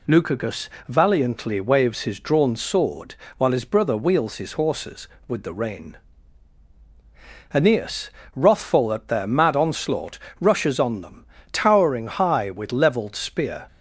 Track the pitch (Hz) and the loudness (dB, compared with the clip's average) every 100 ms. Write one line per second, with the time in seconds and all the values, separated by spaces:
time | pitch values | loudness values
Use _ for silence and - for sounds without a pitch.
0 | - 160 160 135 117 - - - - 123 | 4 4 4 -4 -4 -6 -12 -16 -2 2
1 | 190 185 123 113 113 101 98 135 127 107 | 4 2 0 -2 -4 -4 2 4 2 0
2 | 120 98 - 156 139 113 - 190 127 76 | -6 -8 0 2 2 0 -2 0 0 -4
3 | - - - - 131 127 - 202 180 107 | -16 -20 -20 -2 0 0 0 0 2 0
4 | 147 180 110 - 95 - 156 147 - - | 2 0 -2 -8 -8 -2 -2 -2 -8 -14
5 | - - - 117 95 90 113 90 80 - | -20 -20 -8 -8 -6 -6 -6 -6 -16 -20
6 | _ - - - _ _ _ - - - | _ -20 -20 -20 _ _ _ -20 -20 -20
7 | _ - - - - 143 180 220 87 - | _ -20 -20 -20 -2 2 4 2 -2 -10
8 | - - - - 175 214 - - 113 110 | -10 -18 -14 2 4 4 2 2 2 -4
9 | - 113 98 135 160 139 160 - - 101 | -2 -4 0 2 2 2 0 -2 -4 -4
10 | 85 - - - 180 208 156 131 123 107 | -6 -14 -20 -2 0 2 0 0 0 -2
11 | 80 - - - _ - 214 208 165 123 | -10 -20 -20 -20 _ 0 4 6 4 0
12 | 113 - 185 143 101 95 107 123 151 123 | -6 -2 2 2 -2 -6 -4 2 2 2
13 | 104 - - - 127 76 - _ | -8 -8 -6 -4 -4 -6 -14 _